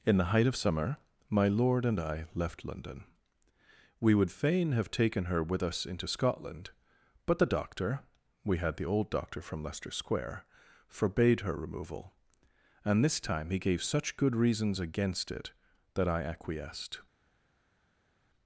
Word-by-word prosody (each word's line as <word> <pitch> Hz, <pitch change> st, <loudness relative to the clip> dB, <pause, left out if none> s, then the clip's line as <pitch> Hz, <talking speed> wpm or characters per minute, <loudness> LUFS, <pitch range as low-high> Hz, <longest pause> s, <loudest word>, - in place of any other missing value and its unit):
In 110 Hz, -3 st, +5 dB
the 95 Hz, 0 st, +2 dB
height 115 Hz, +3 st, +6 dB
of 130 Hz, -, +2 dB
summer 90 Hz, -, 0 dB, 0.3 s
my 100 Hz, -1 st, +5 dB
lord 125 Hz, +4 st, +3 dB
and 115 Hz, -4 st, +2 dB
I 80 Hz, 0 st, -4 dB
left 85 Hz, -1 st, -4 dB
London. -, -, -10 dB, 0.9 s
We 110 Hz, -2 st, +6 dB
would 100 Hz, -4 st, +4 dB
fain 160 Hz, -, +1 dB
have 115 Hz, -7 st, 0 dB
taken 110 Hz, -5 st, +2 dB
her 85 Hz, -2 st, 0 dB
with 90 Hz, +3 st, -2 dB
us 90 Hz, -1 st, -1 dB
into 90 Hz, 0 st, -7 dB
Scotland, -, -, -2 dB, 0.6 s
but -, -, +3 dB
the -, -, +4 dB
doctor -, -, -2 dB, 0.4 s
(we 95 Hz, -5 st, +1 dB
had 80 Hz, -4 st, -2 dB
the 90 Hz, -, -4 dB
old 105 Hz, +3 st, 0 dB
doctor -, -, -4 dB
from 80 Hz, -, -8 dB
Leicester 75 Hz, -1 st, -8 dB
Square) -, -, -4 dB, 0.4 s
forbade 120 Hz, +3 st, +4 dB
her -, -, -3 dB
removal; -, -, -9 dB, 0.7 s
and 105 Hz, +4 st, +5 dB
this 155 Hz, -, +3 dB
time 80 Hz, +2 st, -4 dB
he 95 Hz, -, +1 dB
gave 90 Hz, -2 st, 0 dB
such 150 Hz, 0 st, 0 dB
good 135 Hz, -4 st, +2 dB
reasons 110 Hz, -4 st, +2 dB
against 95 Hz, +2 st, -2 dB
it -, -, -9 dB, 0.4 s
that 95 Hz, -2 st, +2 dB
I 85 Hz, -1 st, +1 dB
acquiesced. 80 Hz, -3 st, -7 dB
100 Hz, 155 wpm, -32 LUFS, 85-115 Hz, 0.9 s, height